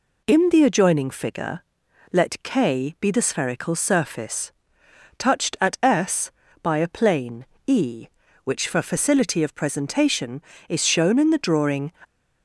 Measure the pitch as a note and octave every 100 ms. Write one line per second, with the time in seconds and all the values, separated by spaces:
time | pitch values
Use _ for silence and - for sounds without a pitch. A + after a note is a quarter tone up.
0 | _ _ - D4+ F4 E4 C#4 G3 F#3 D3+
1 | C3+ - A#2+ - - - _ _ _ _
2 | _ F#3 - - - C4+ G#3+ C3 C3+ -
3 | G3+ G#3+ - - C3 B2 - E3 - F#3
4 | D3 - A2 - - _ _ _ _ _
5 | - _ B3+ C4 - - F#3+ - C4 F#3
6 | F#3 - - _ _ _ E3+ D3+ E3+ -
7 | A3 D#3 A#2+ A#2 B2+ _ - C4 B2+ A#2
8 | A#2 _ _ _ - C3 - F3 - F3
9 | - C#4+ G#3+ F3 D3+ - D3 D3+ C#3+ -
10 | D4 - B2 C3 _ - _ D#3+ - -
11 | E3 A#3+ D#4 D#4+ - D#3 D3 C#3 C#3+ _
12 | - _ _ _